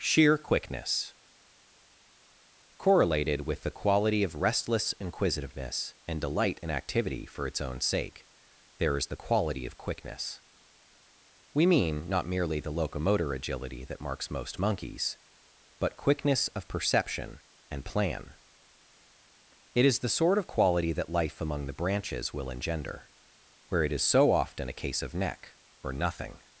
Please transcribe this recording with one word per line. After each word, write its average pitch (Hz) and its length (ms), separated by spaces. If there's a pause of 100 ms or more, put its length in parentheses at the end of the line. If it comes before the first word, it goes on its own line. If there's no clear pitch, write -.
Sheer 151 360
Quickness - 720 (1700)
Correlated 78 640
with 73 200
the - 80
quality 104 540
of 80 180
restless 110 580
inquisitiveness 71 920 (140)
and 80 120
delight 82 440
in 80 80
activity 71 560
for - 180
its 65 160
own 64 200
sake - 440 (540)
there 76 180
is 69 100
the - 140
quality 80 420
of 60 140
quickness. - 640 (1120)
We 160 140
mean 85 420
not 90 160
merely 85 340
the 76 140
locomotor 80 580
agility 64 540
that - 160
marks 69 300
most 67 260
monkeys, 92 600 (580)
but - 200
quickness 143 500
of - 200
perception - 720 (300)
and 71 160
plan. 73 460 (1400)
It 123 100
is 131 140
the 120 100
sort 180 300
of 185 80
quality 87 460
that 82 180
life 85 300
among 73 260
the 69 100
branches 87 560
will 67 160
engender, 64 640 (560)
where 85 160
it 73 100
is 69 80
so 135 300
often 71 360
a - 160
case 69 200
of 67 100
neck 90 400 (300)
or 67 100
nothing. - 480 (200)